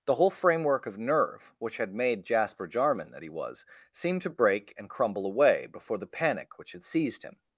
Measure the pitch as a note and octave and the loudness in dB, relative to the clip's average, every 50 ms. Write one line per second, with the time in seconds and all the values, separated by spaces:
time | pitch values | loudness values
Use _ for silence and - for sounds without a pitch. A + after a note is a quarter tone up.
0 | _ - C3 B2 E3+ G3 F#3+ - - F3+ E3 E3 D#3+ D3 C#3 B2+ - A#2 G2 G#2 | _ 0 4 4 4 2 4 4 2 4 4 4 2 2 2 0 -2 -8 -8 -6
1 | A2+ B2+ D#3 D3+ A2 G2+ G2 - - - _ _ A2+ A2+ - - A2+ F#2+ F#2+ A2 | -2 2 2 2 2 0 -2 -16 -20 -20 _ _ -10 -8 -4 -4 -6 -4 -2 -2
2 | B2 B2 A#2+ G2+ F2 - A#2 A2 G#2+ G2+ - - G2 D#2+ - A#2 C3+ D3+ C3+ F#2 | 0 0 0 -2 -2 0 2 2 2 0 -4 -10 -10 -4 0 0 2 2 0 -2
3 | D#2 - A#1+ C#2 E2 D#2 - D#2+ B1+ A#1+ - - - _ - - - _ - - | -4 -10 -12 -14 -14 -10 -8 -6 -8 -6 -8 -12 -16 _ -20 -20 -20 _ -12 -6
4 | - F3 F3+ F#3 - F3 D#3 - A#2+ G#2 F#2+ G#2+ G#2 - - - G#2 G2 - - | -4 -2 -2 -2 -4 -6 0 4 4 4 4 2 -2 -10 -16 -16 -14 -14 -2 -2
5 | B2+ A2 G2 G2 G2 G2 G2 A#2 D3 C3 F#2 C#2+ C2+ - - - - - A2+ G2 | -2 0 0 -2 -4 -2 2 6 6 6 6 4 0 -8 -14 -18 -6 -6 -6 -6
6 | G2+ - - - E3 D#3 A#2+ E2 - _ - - - - - F2+ - - - D#3+ | -6 -10 -6 -2 0 0 0 -2 -6 _ -18 -20 -18 -16 -16 -14 -12 -4 -2 -2
7 | D#3 B2 - - - - - _ _ _ _ | -2 -2 -4 -8 -14 -16 -16 _ _ _ _